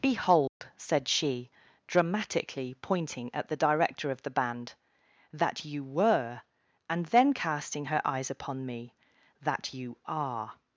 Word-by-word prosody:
Behold," 180 - +3
said 145 -5 0
she, 125 -4 +1 0.3
dramatically 170 -7 0
pointing 135 -4 -3
at - - -4
the 155 - -3
director 150 -1 +3
of 135 -1 -5
the 145 - -5
band, 120 -1 -2 0.6
"that 170 +2 0
you 145 -2 -6
were," 135 - +2 0.5
and 170 +1 -1
then 255 - +7
casting 150 -5 -2
her 150 +2 +1
eyes 130 0 -1
upon 130 -1 -6
me, 120 -1 -8 0.5
"that - - -2
you 125 -2 -9
are. 125 -8 -4
145 Hz, 135 wpm, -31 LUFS, 130-165 Hz, 0.6 s, then